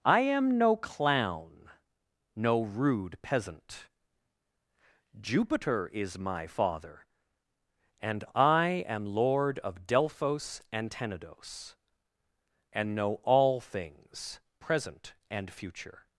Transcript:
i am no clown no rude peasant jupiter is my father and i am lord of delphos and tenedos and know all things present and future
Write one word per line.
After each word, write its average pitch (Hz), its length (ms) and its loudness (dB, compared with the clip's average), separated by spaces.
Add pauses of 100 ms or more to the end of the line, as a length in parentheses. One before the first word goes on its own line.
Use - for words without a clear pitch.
i 190 180 6
am 262 360 2
no 226 180 6
clown 117 920 0 (680)
no 117 280 2
rude 104 580 -2
peasant - 680 -6 (1300)
jupiter 117 680 0
is 98 280 -4
my 92 300 -4
father 82 580 -2 (960)
and 107 220 -2 (100)
i 165 540 4
am 107 180 -4
lord 131 540 0
of 90 260 -8
delphos 143 760 0 (120)
and 110 180 -4
tenedos - 840 -10 (1000)
and 107 220 -2
know 104 260 -2
all 131 400 4
things - 800 -12 (200)
present - 540 -4 (160)
and 98 220 -6
future - 540 -14 (120)